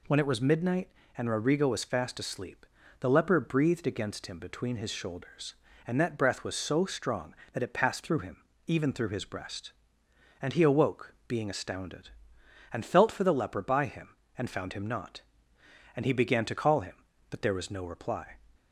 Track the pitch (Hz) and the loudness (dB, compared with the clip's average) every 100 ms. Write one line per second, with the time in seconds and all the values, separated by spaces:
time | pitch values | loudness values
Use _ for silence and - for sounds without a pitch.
0 | - 147 143 113 135 160 180 185 185 _ | 2 2 2 2 4 4 4 0 -4 _
1 | _ - 117 110 117 143 143 107 - 127 | _ -6 0 2 4 4 2 0 -2 -4
2 | 123 - - - 92 - _ _ - _ | -4 -8 -10 -10 -12 -14 _ _ -20 _
3 | 127 143 160 170 120 131 160 170 135 - | 4 4 6 2 2 2 2 2 -2 -4
4 | 107 - - 87 90 - 123 117 110 - | -6 -8 -12 -12 -12 -8 -6 -6 -6 -6
5 | 98 87 - - - - _ - - 123 | -8 -10 -16 -16 -16 -16 _ -18 -4 0
6 | 165 147 131 - 101 - - 151 190 - | 0 2 2 2 -6 -6 -2 0 0 -4
7 | - 101 80 - - - 123 - 127 - | -4 -4 -6 -20 -10 -6 -4 0 0 0
8 | - 160 92 80 _ _ - 165 147 120 | -2 -2 -2 -14 _ _ -2 0 0 -2
9 | 110 98 - 95 - - - _ _ _ | -4 -4 -6 -12 -12 -14 -16 _ _ _
10 | _ _ _ _ 135 139 156 139 127 87 | _ _ _ _ -4 4 6 6 4 0
11 | - _ _ 117 107 - - 92 90 - | -18 _ _ -4 -4 -6 -8 -8 -8 -12
12 | - - - - - - - 120 104 175 | -18 -20 -20 -20 -20 -20 -10 -8 4 6
13 | 220 - 185 143 101 104 95 131 135 - | 6 4 2 2 0 -4 0 0 0 -6
14 | - _ _ - 120 104 92 101 104 117 | -18 _ _ -8 -6 -4 -6 -8 -6 -6
15 | - - _ _ _ _ - - - - | -8 -18 _ _ _ _ -20 -20 -14 -4
16 | 123 123 123 120 107 - 147 151 87 - | -2 2 2 2 0 0 2 2 0 -14
17 | _ _ _ - 110 95 87 95 90 85 | _ _ _ -4 -2 -2 -6 -8 -8 -10
18 | - 98 76 - - _ _ | -6 -6 -8 -20 -20 _ _